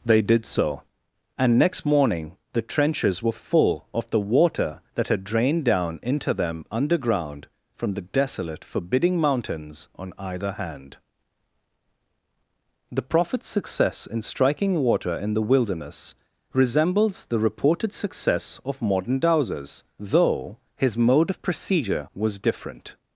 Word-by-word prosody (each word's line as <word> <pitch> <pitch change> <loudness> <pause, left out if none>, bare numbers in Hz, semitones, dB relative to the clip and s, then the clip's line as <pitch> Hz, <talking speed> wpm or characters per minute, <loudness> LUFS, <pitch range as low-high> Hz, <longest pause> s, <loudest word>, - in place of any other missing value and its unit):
They 110 -2 +5
did 115 +2 +2
so, 75 -9 0 0.6
and 120 -2 +4
next 185 -2 +3
morning 95 - +2 0.2
the 115 - 0
trenches 145 - +1
were 115 -1 -2
full - - +2
of - - -3
the 110 - +2
water 105 - +1
that - - -1
had 95 - 0
drained 120 - +1
down 90 -9 +1
into 135 +4 -1
them 80 -2 -4
underground 115 - -1 0.3
from 100 - -3
the 95 -2 -7
desolate, 95 - -2
forbidding 150 - 0
mountains 85 - -2
on 95 0 -10
either 95 0 -5
hand. 80 -9 -9 1.9
The - - -2
prophet's 170 - 0
success 205 - 0
in 115 +1 -4
striking 150 - +1
water 115 - +1
in 105 +2 -3
the 110 - +1
wilderness 105 - 0 0.4
resembles 160 - +2
the 115 - -1
reported 140 - +1
success 205 - 0
of 135 0 -5
modern 105 +4 0
dowsers, 145 - 0
though 100 -1 +1 0.2
his 125 -5 0
mode 130 +8 +4
of 190 - -4
procedure 170 - +1
was 105 0 -2
different. - - -4
115 Hz, 130 wpm, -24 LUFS, 95-145 Hz, 1.9 s, They